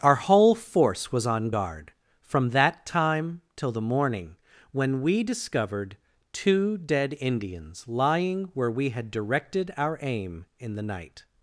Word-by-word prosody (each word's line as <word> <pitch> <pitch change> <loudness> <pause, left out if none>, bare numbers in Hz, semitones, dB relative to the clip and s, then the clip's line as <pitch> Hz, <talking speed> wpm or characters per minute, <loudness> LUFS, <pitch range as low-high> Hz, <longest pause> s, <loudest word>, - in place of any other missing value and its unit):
Our 140 0 +8
whole 205 +8 +7
force 215 -6 +1
was 125 -1 0
on 115 0 -1
guard 90 -8 -5 0.3
from 125 -3 0
that 140 +6 +3
time 165 0 0 0.2
till 130 -5 -3
the 115 - -4
morning, 110 - -1 0.3
when 135 -1 0
we 190 - +2
discovered 105 - -4 0.3
two 200 +2 +2
dead 150 -4 -1
Indians 95 - -5
lying 175 +10 0
where 120 -3 0
we 135 +3 -1
had 115 -2 -8
directed 145 - -2
our 150 +2 -1
aim 95 -11 -6 0.2
in 110 -4 -8
the 105 - -7
night. 95 -6 -10
135 Hz, 145 wpm, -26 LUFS, 110-165 Hz, 0.3 s, Our